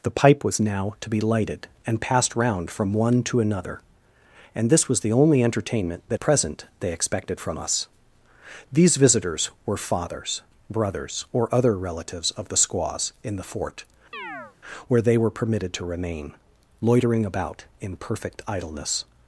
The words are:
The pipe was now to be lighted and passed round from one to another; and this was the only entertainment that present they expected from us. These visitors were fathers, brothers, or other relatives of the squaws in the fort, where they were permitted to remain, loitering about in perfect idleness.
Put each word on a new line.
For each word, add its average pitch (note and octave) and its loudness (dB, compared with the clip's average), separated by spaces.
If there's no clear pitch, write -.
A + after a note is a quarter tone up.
The A2 -2
pipe C#3 6
was G2+ -2
now G#2 0
to - -10
be G#2+ 0
lighted A2 0
and A2+ -2
passed - 2
round G#2+ 0
from G2+ 0
one A#2 4
to A#2+ 0
another; G#2 -2
and A2+ 2
this D#3+ 4
was - 0
the G#2+ 0
only C3+ 6
entertainment G#2+ -2
that A2 -2
present B2+ 0
they F#2 -4
expected - -4
from F2 -6
us. - -4
These E3 6
visitors A2 2
were G#2 -2
fathers, - -4
brothers, G2 -4
or A#2 0
other A#2+ 4
relatives E2+ -6
of - -10
the - -4
squaws - -2
in G2+ -6
the F#2 -8
fort, - -8
where A#2+ 2
they A#2 4
were A2+ 2
permitted G#2+ -4
to - -8
remain, E2+ -6
loitering A#2 4
about F#2 -6
in F#2+ -8
perfect - -8
idleness. D#2+ -6